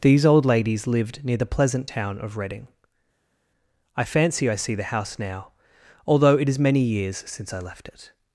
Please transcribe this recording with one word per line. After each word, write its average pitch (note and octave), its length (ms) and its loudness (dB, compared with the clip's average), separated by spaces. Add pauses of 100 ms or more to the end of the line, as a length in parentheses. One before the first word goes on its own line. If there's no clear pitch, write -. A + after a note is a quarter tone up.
These C#3 240 6
old D3+ 200 6
ladies A2+ 420 0
lived A#2 360 -2
near B2 140 -2
the A#2+ 80 -2
pleasant B2+ 420 -2
town G2+ 340 -8
of G#2+ 180 -10
Reading. G2+ 320 -10 (1300)
I B2+ 80 -2
fancy D#3 460 0
I G#2+ 60 0
see - 180 -6
the G2+ 120 -6
house - 340 -6
now, F#2+ 320 -10 (560)
although C#3+ 300 6
it C#3 120 0
is C3 80 0
many C#3 220 2
years G2+ 480 -2
since - 260 -12
I F#2+ 60 -8
left F2+ 300 -14
it. - 220 -20 (240)